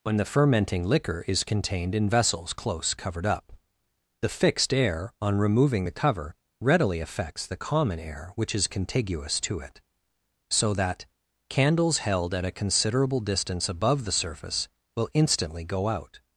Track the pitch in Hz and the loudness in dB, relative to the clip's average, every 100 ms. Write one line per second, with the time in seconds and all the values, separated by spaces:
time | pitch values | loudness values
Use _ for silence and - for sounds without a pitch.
0 | 110 107 98 143 147 113 98 92 87 156 | 2 2 2 4 6 6 4 0 2 0
1 | - 82 95 95 - 104 - 92 90 107 | 0 -4 -2 -2 0 -2 0 -2 0 0
2 | 104 117 113 92 85 - 113 85 - - | 2 4 2 0 -6 -6 -4 -2 -4 -4
3 | 95 85 101 95 - - _ _ _ _ | -6 -2 0 -2 -4 -20 _ _ _ _
4 | _ _ 113 - 185 - - 131 120 80 | _ _ -4 2 2 2 0 2 2 0
5 | 101 _ 104 101 104 110 143 110 90 - | -6 _ 0 2 4 4 4 2 -2 0
6 | 151 104 73 - _ _ 120 170 151 82 | 0 0 -8 -12 _ _ 2 4 2 0
7 | 78 - 80 - - - - 151 135 82 | -4 -6 -6 -8 -10 -8 -2 0 0 -2
8 | 80 73 92 - 110 107 - 98 90 135 | -8 -10 -10 -6 -4 -2 -2 -2 -2 -2
9 | 98 82 73 - - 92 - - _ _ | -2 -4 -4 -4 -4 -6 -8 -18 _ _
10 | _ _ _ _ _ - 110 98 92 - | _ _ _ _ _ 0 2 2 -2 -4
11 | - _ _ _ _ - 139 165 170 - | -12 _ _ _ _ 2 4 4 2 0
12 | - 95 87 92 90 - 101 - 110 123 | 0 0 0 -2 -4 -2 -2 0 0 0
13 | 135 131 104 98 - 90 - 85 110 143 | 0 0 -2 -2 -2 -4 -4 -2 0 0
14 | 104 - 85 78 - - - _ _ - | -2 -4 -4 -8 -8 -6 -8 _ _ -6
15 | 113 151 151 - 82 82 82 95 104 98 | 0 2 2 2 -2 -6 -4 -2 -2 -2
16 | - - _ | -8 -20 _